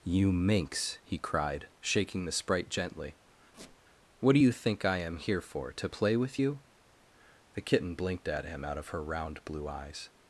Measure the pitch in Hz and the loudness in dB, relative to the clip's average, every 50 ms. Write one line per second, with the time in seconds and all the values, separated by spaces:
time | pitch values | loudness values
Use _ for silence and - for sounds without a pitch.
0 | _ 90 87 95 98 98 92 87 87 98 107 98 78 73 - - - - - - | _ 2 4 4 6 6 4 4 4 4 4 2 2 -2 -4 -6 -4 -6 -6 -10
1 | _ - 92 78 - - - 80 76 73 71 73 - - - _ - - - 107 | _ -6 -4 -4 -2 -2 0 0 0 0 -2 -4 -8 -14 -20 _ -4 0 2 2
2 | 95 - - 95 90 82 - - - - 95 90 87 - - 101 90 85 78 80 | 0 0 -2 -4 -4 -2 -4 -4 0 2 0 0 0 -2 -4 -4 -4 -4 -6 -8
3 | 73 73 - - _ - - _ - - - - - - - _ _ - - _ | -10 -10 -10 -16 _ -20 -20 _ -20 -20 -20 -20 -20 -20 -20 _ _ -20 -20 _
4 | _ _ _ _ - 131 135 143 139 123 113 - - 117 104 - - 95 92 90 | _ _ _ _ 4 6 8 8 8 6 6 4 0 -2 0 2 0 0 0 0
5 | 85 82 85 80 - - 101 87 - - - 73 65 62 - - - 90 - - | -2 -4 -6 -4 -2 0 0 0 -2 -6 -8 -8 -8 -6 -8 -6 -6 -6 -2 0
6 | 107 104 113 117 127 131 - - 135 139 143 139 - _ _ _ _ _ _ _ | 2 2 4 2 0 -2 0 0 0 0 0 -4 -14 _ _ _ _ _ _ _
7 | _ _ _ - - - - - _ _ _ 101 - - - - 76 87 85 - | _ _ _ -20 -20 -20 -20 -20 _ _ _ -10 0 2 2 2 2 -2 -4 -2
8 | 90 92 92 87 - 82 76 71 71 78 80 69 69 73 73 73 73 - - 85 | -2 -2 -2 -2 -2 -4 -4 -4 -4 -6 -8 -8 -6 -6 -6 -6 -6 -6 -6 -6
9 | 76 76 80 80 80 78 76 - - - 78 76 73 73 73 69 71 71 - - | -4 -4 -4 -4 -4 -6 -8 -10 -10 -8 -8 -6 -6 -6 -6 -8 -10 -10 -12 -14
10 | - - _ _ _ | -14 -16 _ _ _